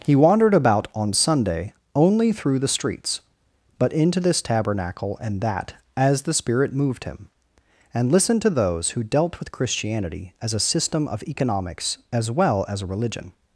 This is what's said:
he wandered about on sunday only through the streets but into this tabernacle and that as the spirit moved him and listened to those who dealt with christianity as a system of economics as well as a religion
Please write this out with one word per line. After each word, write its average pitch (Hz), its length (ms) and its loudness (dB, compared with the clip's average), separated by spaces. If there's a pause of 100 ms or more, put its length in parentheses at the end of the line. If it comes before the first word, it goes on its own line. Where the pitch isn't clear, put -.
he 147 100 4
wandered 202 380 6
about 120 420 4
on 104 180 -2
sunday 101 600 0 (220)
only 214 360 4
through 135 280 0
the 135 80 -2
streets - 540 -4 (560)
but 127 160 0
into 170 260 2
this 175 220 0
tabernacle 104 800 -2
and 101 200 -4
that 98 340 -4 (200)
as 135 280 2
the 165 100 -4
spirit 127 400 0
moved 135 300 -2
him - 260 -12 (640)
and 123 180 2
listened 196 300 4
to 226 80 2
those 92 420 0
who 123 120 -4
dealt 151 360 0
with - 120 -12
christianity 98 920 -6
as 110 120 -4
a 107 60 -2
system 151 480 -2
of 107 160 -6
economics 101 760 -4 (140)
as 117 200 -2
well 120 360 2
as 101 140 -6
a 98 40 -6
religion 95 480 -6 (220)